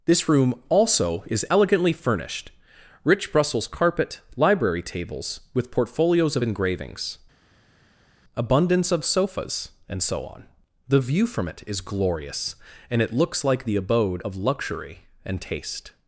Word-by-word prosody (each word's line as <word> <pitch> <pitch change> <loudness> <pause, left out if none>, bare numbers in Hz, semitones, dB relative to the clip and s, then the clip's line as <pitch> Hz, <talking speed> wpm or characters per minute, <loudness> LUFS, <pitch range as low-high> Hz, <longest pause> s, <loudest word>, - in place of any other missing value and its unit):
This 170 +1 +6
room 130 -5 +3
also 200 - +4
is 110 -2 0
elegantly 190 -3 +5
furnished; 120 - -3 0.5
rich - - +3
Brussels 150 -8 +2
carpet; 170 +7 0 0.2
library 190 - +3
tables, 85 -1 -6
with 125 -1 -2
portfolios 160 +6 +2
of 130 - +1
engravings; 95 -6 -3 1.2
abundance 175 +10 +3
of 165 -3 +1
sofas, 190 0 0 0.2
and 95 -2 -7
so 90 - +1
on. - - -17 0.4
The 140 +1 +5
view 155 - +1
from 240 - -4
it - - -11
is 100 -2 -3
glorious, 90 -6 -3 0.3
and 120 -1 +1
it 115 0 0
looks 165 +6 +2
like 130 -2 +1
the 105 -4 -1
abode 95 -2 0
of 100 -1 -7
luxury 95 - -4 0.2
and 95 -1 -6
taste. - - -7
125 Hz, 140 wpm, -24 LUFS, -, 1.2 s, This